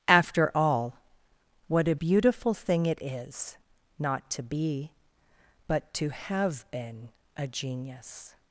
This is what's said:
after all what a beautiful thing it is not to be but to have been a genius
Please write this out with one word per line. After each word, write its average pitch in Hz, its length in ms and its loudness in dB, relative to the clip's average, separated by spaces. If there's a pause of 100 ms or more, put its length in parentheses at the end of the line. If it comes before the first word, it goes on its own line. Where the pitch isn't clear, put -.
after 175 480 6
all 131 420 2 (680)
what 160 200 4
a 165 80 2
beautiful 202 600 2
thing 170 320 0
it 160 160 -2
is 131 560 -10 (420)
not 139 300 -2
to - 140 -8
be 147 480 -4 (760)
but - 280 -2
to 151 140 -2
have 190 640 -4
been 117 380 -10 (260)
a 143 120 -6
genius 127 880 -10 (180)